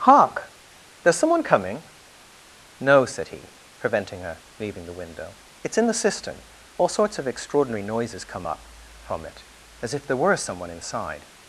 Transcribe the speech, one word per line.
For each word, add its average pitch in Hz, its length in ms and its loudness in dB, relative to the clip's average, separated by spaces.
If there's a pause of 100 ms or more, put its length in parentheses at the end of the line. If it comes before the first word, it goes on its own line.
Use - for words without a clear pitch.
"Hark, 254 460 6 (520)
there's 170 140 4
someone 330 260 4
coming." 110 400 2 (960)
"No," 135 260 6
said - 220 -8
he, - 240 -16 (260)
preventing 104 440 -2
her 85 200 -10 (160)
leaving 98 300 -10
the 87 120 -12
window, 85 360 -14 (280)
"it's - 140 -2
in 220 80 4
the 226 80 2
cistern: - 480 -4 (340)
all 175 140 2
sorts 208 300 0
of 139 80 -4
extraordinary 123 560 -2
noises 110 420 -6
come 90 220 -10
up - 280 -8 (280)
from 82 240 -8
it, - 180 -18 (380)
as 117 120 -6
if 139 120 -6
there 135 100 0
were 170 220 2
someone 90 320 -8
inside." 82 560 -10 (240)